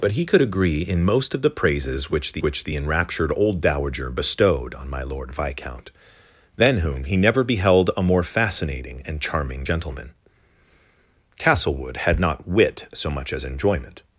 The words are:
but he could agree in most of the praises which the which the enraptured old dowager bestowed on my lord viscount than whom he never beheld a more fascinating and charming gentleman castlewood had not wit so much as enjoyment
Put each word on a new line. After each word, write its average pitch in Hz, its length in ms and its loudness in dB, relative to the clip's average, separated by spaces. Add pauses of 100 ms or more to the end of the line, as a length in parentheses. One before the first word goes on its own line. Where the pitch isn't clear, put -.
but 101 120 2
he 156 120 -2
could 185 160 4
agree 92 400 0
in 87 240 0
most 120 300 2
of 135 80 -4
the - 80 4
praises 67 580 -2
which 76 240 -2
the 76 100 -4
which 76 240 -2
the 76 100 -4
enraptured 76 640 -2
old 104 240 0
dowager 71 500 0
bestowed 69 640 2
on 69 140 -12
my 67 140 -6
lord 65 280 -8
viscount 69 640 -8 (640)
than 120 220 4
whom 71 260 -2
he 90 140 0
never 110 260 4
beheld 95 520 4
a 98 60 -2
more 90 220 4
fascinating 69 840 -4
and 76 140 -8
charming 65 460 -4
gentleman 76 480 -6 (1200)
castlewood 67 640 2
had 82 220 2
not 82 280 -2
wit - 460 2
so - 160 -4
much 69 240 -6
as 67 100 -6
enjoyment 71 600 -4 (160)